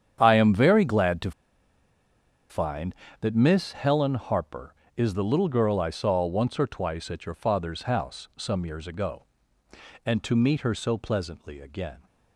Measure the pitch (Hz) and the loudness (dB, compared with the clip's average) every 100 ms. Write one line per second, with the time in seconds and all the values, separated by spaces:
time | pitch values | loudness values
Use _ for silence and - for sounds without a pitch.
0 | _ _ 113 110 110 98 143 214 160 107 | _ _ 6 8 6 6 6 6 4 2
1 | 90 85 95 - _ _ _ _ _ _ | 2 0 -6 -10 _ _ _ _ _ _
2 | _ _ _ _ _ - 80 73 87 - | _ _ _ _ _ -6 -4 -4 -8 -10
3 | - - 110 113 135 190 - - 143 147 | -20 -6 -2 2 4 4 0 -4 0 2
4 | 139 127 - 98 80 62 - _ _ - | 0 -2 -2 -2 -2 -14 -16 _ _ -2
5 | 120 95 101 151 190 127 107 101 82 - | -2 0 0 0 0 0 0 0 -2 -2
6 | 107 90 87 92 120 - 135 - 90 82 | 0 2 0 0 -2 -2 -4 -2 -6 -4
7 | - 85 - 85 113 101 85 82 - 120 | -8 -10 -10 -4 0 0 -2 -8 -2 -2
8 | 65 - - - - 98 85 78 82 85 | -4 -12 -20 -12 -4 -4 -4 -8 -10 -6
9 | 95 - _ _ _ _ _ - - - | -6 -6 _ _ _ _ _ -20 -20 -10
10 | - 113 - 117 123 151 123 101 - 117 | -2 -2 2 2 4 2 -2 -2 -4 -4
11 | - 107 82 73 - 73 69 78 87 - | -2 -4 -4 -12 -14 -16 -12 -8 -8 -10
12 | _ _ _ | _ _ _